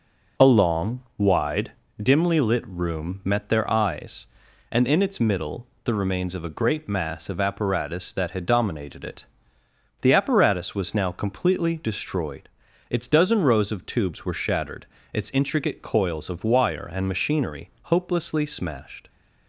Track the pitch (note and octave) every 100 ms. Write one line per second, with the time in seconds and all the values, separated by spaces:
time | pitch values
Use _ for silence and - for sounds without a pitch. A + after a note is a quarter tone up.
0 | _ _ _ _ C3+ A2+ F2 E2 G2 B2
1 | - - G2 F2 D2 E2 - - _ -
2 | A2 C#3+ F3 E3 A2+ A#2+ - F2 F2 D#2+
3 | E2 G2 G2 G#2 - A2+ - A2 G2+ D#2
4 | - - - _ _ _ _ A#2 A#2+ D#3
5 | G3 - A2+ F#2+ D2+ F#2 - _ - G#2+
6 | F#2+ F#2 F#2 F2+ E2 D2+ A2+ D3+ - G2+
7 | D#2+ E2 - F2+ G2 - G2+ F2+ D2 F2
8 | - - F2+ F#2+ F2 A#2+ A2 D#2 C#2+ C#2
9 | C#2 - - _ _ _ _ _ _ _
10 | B2+ D#3+ A#3 A#3 C3 F2+ - G2+ F#2 G#2
11 | F#2 - G2+ - F3 F3 E3+ E3 A2+ G2+
12 | - F#2 D2+ C2+ _ _ _ _ _ B2
13 | - D3+ F3+ A3 D3+ A2 G2+ G#2 - -
14 | F#2+ E2 F#2 E2+ - F2 D2 - - _
15 | _ B2 - C3+ C#3 D3+ D3+ - - A2+
16 | F#2 D#2 D2+ F2 A2 B2 A2 D#2 D2+ F2+
17 | F#2+ F#2+ - D3+ F#2+ D2 - _ - F3
18 | F3 F3 - D#3 D3 - E2+ C#2 - -
19 | - _ _ _